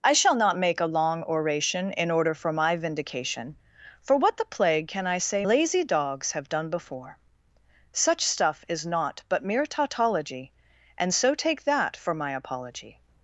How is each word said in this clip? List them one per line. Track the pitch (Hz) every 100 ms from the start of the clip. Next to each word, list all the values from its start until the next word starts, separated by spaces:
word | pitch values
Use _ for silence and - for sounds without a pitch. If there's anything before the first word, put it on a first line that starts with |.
I | 262
shall | 294 392
not | 262 208 180
make | 180 170
a | 170
long | 160 160 165
oration | - 160 156 147 - 180 190
in | - 170
order | 165 160
for | 156 165
my | 156 160
vindication, | 170 160 151 143 131 120 120 120 151 _ - - -
For | - 277
what | 381 -
the | 453
plague | - 185 156 156
can | 196
I | 185 180
say | - 202 202
lazy | 254 320 370
dogs | 311 160 143 135 -
have | 156 143
done | 156 160
before; | 170 - 131 120 - _ _ _ _ _ _ _
Such | - 320 330
stuff | - - 170 151 -
is | 165
naught | 165 170 147 - _
but | 180
mere | 190 226
tautology, | 302 - 285 - 233 185 147 131 131 _ _ _ _ -
And | 180
so | - 254 294
take | 320 311 -
that | 285 170 -
for | - 160
my | 143
apology. | 135 - 127 123 - 113 - _ _